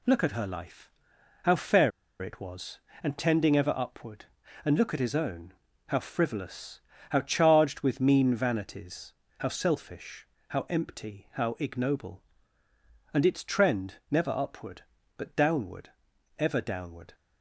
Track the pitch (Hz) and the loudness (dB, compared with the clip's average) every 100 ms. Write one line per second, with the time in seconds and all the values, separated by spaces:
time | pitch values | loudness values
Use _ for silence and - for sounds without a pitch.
0 | - 254 156 104 101 87 85 - - _ | 2 2 2 -2 -4 -6 -10 -18 -20 _
1 | _ _ _ _ - 180 - 202 135 - | _ _ _ _ 0 0 4 6 6 2
2 | _ _ 92 - 92 90 - - _ - | _ _ -10 -10 -12 -10 -14 -16 _ -6
3 | - 139 165 160 156 143 143 - 123 - | -6 -2 0 2 4 4 2 -2 -6 -8
4 | 117 107 - _ - - 151 156 226 - | -16 -16 -20 _ -20 -6 0 2 2 0
5 | 123 143 147 85 85 _ _ _ - 135 | 0 0 -2 -6 -14 _ _ _ -4 -4
6 | - - 165 110 92 - - - _ - | -4 -2 0 0 -8 -12 -16 -18 _ -20
7 | - 143 - - 160 156 151 - 139 - | -4 -2 -2 4 6 6 4 0 -2 2
8 | 135 139 131 117 123 113 98 98 90 - | 4 6 4 2 0 -2 -6 -14 -14 -16
9 | - _ _ _ - - 180 147 - 87 | -18 _ _ _ -6 -2 -2 -2 -4 -16
10 | - - _ _ _ 139 - 175 165 - | -14 -18 _ _ _ -6 -2 -2 -4 -10
11 | 110 101 _ - 117 120 143 127 127 143 | -12 -12 _ -4 -4 -2 -6 -2 -2 -2
12 | 92 90 _ _ _ _ _ _ _ _ | -6 -16 _ _ _ _ _ _ _ _
13 | _ 147 165 - - - 196 104 95 - | _ 2 2 0 -6 2 4 2 -6 -12
14 | _ 147 170 110 147 - 101 - _ _ | _ -2 0 -4 -6 -8 -16 -16 _ _
15 | _ - - - 147 160 92 92 - _ | _ -12 -6 0 2 2 -4 -12 -16 _
16 | _ _ _ - 151 127 110 92 90 85 | _ _ _ -4 -2 0 -2 -6 -8 -14
17 | 85 _ _ _ | -20 _ _ _